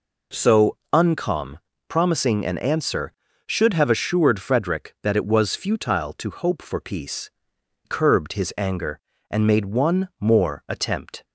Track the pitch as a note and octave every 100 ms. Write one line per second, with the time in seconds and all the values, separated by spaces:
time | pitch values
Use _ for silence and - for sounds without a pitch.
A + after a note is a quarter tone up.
0 | _ _ _ - B2 A2 G#2+ - _ D#3
1 | E3+ D#3+ - D#2+ C2+ C#2 _ _ _ E3
2 | F3+ D#3+ C3 G#2+ F2+ F2+ B2+ D#3 - D#2+
3 | C#2+ _ _ _ - - A3 E3 C3+ A2+
4 | - F3 D3+ G2+ - B2+ F#2 D#2 - _
5 | G#2 G2+ G2+ A2 G#2+ - F#3+ A3 - F#2
6 | D2+ - G#2 - F3 E3 - E2+ - G2
7 | C#3 - - _ _ _ _ _ _ -
8 | D3+ G#2+ D2+ - F#2 - G2 F#2 D#2+ D2+
9 | _ _ _ G#2+ G#2+ G#2+ G2+ A2 D3+ F#3
10 | F#3 _ G#2 A2+ E2+ D2 - - - D#2+
11 | - - _